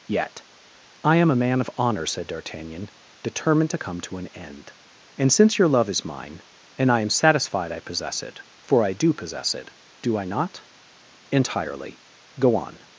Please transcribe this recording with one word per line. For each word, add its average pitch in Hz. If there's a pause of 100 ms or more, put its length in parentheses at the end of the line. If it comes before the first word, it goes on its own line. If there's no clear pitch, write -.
"Yet; 92 (640)
I 156
am 170
a 135
man 123
of 120
honor," 113
said 85
D'Artagnan, 80 (340)
determined 156
to 170
come 87
to -
an 92
end, 73 (460)
"and 135
since 214
your 180
love 120
is -
mine, 73 (360)
and 131
I 117
am 107
satisfied 104
I 82
possess 82
it, - (220)
for 120
I 98
do 156
possess 80
it, - (320)
do 113
I 98
not?" 117 (680)
"Entirely; 76 (380)
go 123
on." - (160)